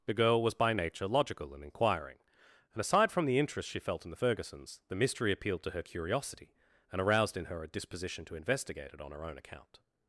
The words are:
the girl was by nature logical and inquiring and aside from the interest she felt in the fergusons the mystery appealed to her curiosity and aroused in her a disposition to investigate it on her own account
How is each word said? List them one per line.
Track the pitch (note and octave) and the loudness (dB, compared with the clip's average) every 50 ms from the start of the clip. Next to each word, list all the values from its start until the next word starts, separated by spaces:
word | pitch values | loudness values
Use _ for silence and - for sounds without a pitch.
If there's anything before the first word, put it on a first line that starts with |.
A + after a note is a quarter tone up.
| _ | _
the | - G#2+ | -2 2
girl | G#2+ A2+ A2+ A#2 A#2 | 4 6 6 6 6
was | A#2 A2+ - | 4 2 2
by | - A#2 A2+ A2+ | 4 2 4 4
nature | G2+ G2 E2 - - G2 | 2 0 -2 -2 -4 -4
logical | G2 A2+ C#3+ C#3 - - - D#2+ C#2 C#2 | 2 2 2 2 0 -4 -8 -8 -10 -10
and | C#2 D2 | -14 -14
inquiring | D2 _ - A#2 G#2+ F#2+ D#2+ C#2+ C2+ C2 _ _ _ _ _ - - - _ _ _ _ | -14 _ 4 4 4 4 2 -2 -10 -14 _ _ _ _ _ -20 -20 -20 _ _ _ _
and | A2 | -6
aside | G#2 - - G3 A3 G#3 | 0 4 6 6 6 4
from | - F3+ D#3+ | 2 0 2
the | C#3 B2 C3+ | 4 4 2
interest | D3 - - - F2 - | 2 2 -2 -6 -6 -6
she | - F#2 | -8 -6
felt | - - F2+ E2 - | -4 -4 -4 -4 -6
in | F2 | -12
the | D#2+ | -6
fergusons | - B2+ B2 A2+ F2+ E2+ - - C#2 C#2 - - - _ | 0 0 0 0 0 -4 -10 -12 -14 -14 -16 -18 -20 _
the | _ F#2+ | _ -2
mystery | F#2 B2 C3 - - B2 G#2 | 0 0 0 0 0 0 0
appealed | F#2+ - - G#2 F#2 E2 - | 0 0 -2 -4 -4 -2 -4
to | F#2 | -6
her | D#2+ F2 | -6 -6
curiosity | E2 - - F2+ D#2+ E2+ A2 C#3+ - - - - - _ _ _ _ _ _ _ _ _ | -8 -6 -8 -6 -4 -2 -2 -2 -4 -6 -12 -14 -18 _ _ _ _ _ _ _ _ _
and | - F#2+ | -4 0
aroused | F#2+ G2+ G#2+ A2 A2 G2+ - | 4 4 6 6 4 2 0
in | F#2+ E2 | -6 -6
her | E2+ F2 E2 D#2+ | -6 -6 -8 -8
a | |
disposition | D#2+ - - - _ - E2+ F#2 F2 - - D#2+ | -6 -8 -8 -8 _ -8 -8 -6 -6 -6 -8 -10
to | - F2 | -10 -10
investigate | D#2+ D#2 G2 C3 C3+ - - D#2 D2+ C#2 C#2+ - | -8 -2 -2 -2 -2 -2 -8 -10 -10 -12 -14 -14
it | D#2+ | -14
on | D2 C#2 | -12 -12
her | D2 D2 D#2+ | -10 -8 -8
own | E2 D2 | -8 -10
account | C2 - - - D2 - _ _ - _ _ _ _ _ | -10 -14 -16 -18 -18 -18 _ _ -20 _ _ _ _ _